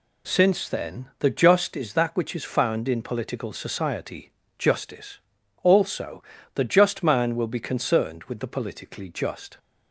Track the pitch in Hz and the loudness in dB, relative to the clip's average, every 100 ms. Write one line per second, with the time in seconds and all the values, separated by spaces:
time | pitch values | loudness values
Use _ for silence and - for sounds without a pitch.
0 | _ _ - - 190 180 - 104 85 95 | _ _ -4 4 4 2 -4 -6 -6 -8
1 | 131 _ 139 - 170 180 - 147 110 - | -14 _ -2 6 6 6 0 -6 -2 0
2 | 165 - - 170 - - 117 110 120 120 | 0 -2 -4 -6 -4 0 0 0 0 -2
3 | - 117 110 117 113 - 123 - 156 101 | -2 -4 -4 -6 -8 -8 -8 -4 -4 -4
4 | - 90 - _ _ _ 151 - - - | -8 -14 -16 _ _ _ 0 0 -4 -16
5 | - - _ _ _ _ 180 202 196 - | -18 -20 _ _ _ _ 6 6 4 -4
6 | 73 - - - - - 117 185 202 - | -8 -10 -18 -20 -8 -4 2 4 4 4
7 | 165 127 120 120 117 117 - 127 - 160 | 2 4 2 0 -2 -4 -4 -4 2 2
8 | 90 82 - 110 127 - 110 - - - | 0 -8 -10 -8 -6 -4 -6 -8 -16 -12
9 | 95 - 110 - - - _ _ _ | -12 -6 -6 -6 -16 -20 _ _ _